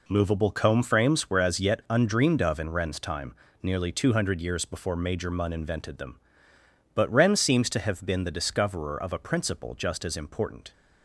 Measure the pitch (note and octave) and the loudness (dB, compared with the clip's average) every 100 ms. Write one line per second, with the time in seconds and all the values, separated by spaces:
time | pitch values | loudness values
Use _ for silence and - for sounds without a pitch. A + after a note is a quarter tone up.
0 | _ G2+ G2 G2+ G#2 - G#2+ A2+ A#2+ A2 | _ 2 4 2 0 4 4 4 4 4
1 | B2 D#3 - F#2+ G2 F2+ F#2+ A2 - A2+ | 4 2 0 2 2 2 0 0 0 0
2 | A2+ A2+ D3 D#3 E2+ D#2 D#2+ E2+ E2 D2 | 2 2 2 2 0 0 -4 -2 -4 -6
3 | - D2+ C2 - _ _ F#2+ F#2 F2 - | -8 -8 -8 -16 _ _ -2 -2 -2 2
4 | C3+ A2+ G2 F2+ E2+ F2 - F2+ F#2+ E2+ | 2 2 0 -2 -2 -4 -6 -6 -4 -2
5 | F2 F2+ F2 F2 E2+ E2 D#2 D#2+ D#2+ C#2+ | -2 -2 -4 -4 -4 -4 -6 -6 -8 -12
6 | C2+ B1+ _ _ _ _ _ _ _ - | -14 -14 _ _ _ _ _ _ _ 0
7 | G#2 A#2 F#3 G#3 - B2 B2 A2+ G#2+ F#2+ | 2 6 6 4 4 2 2 -2 -2 -4
8 | F#2+ F#2+ F2 D#2 - - G#2 F#2 D2 D2 | -2 -2 -2 -4 -4 0 -2 -2 -6 -6
9 | F2+ E2+ - E3+ - - A#1+ B1 F#2 D#2+ | -6 -8 -4 -4 -4 -6 -8 -6 -6 -4
10 | F2 E2 D2 - G#2 - - _ _ _ | -6 -8 -8 -6 -6 -6 -20 _ _ _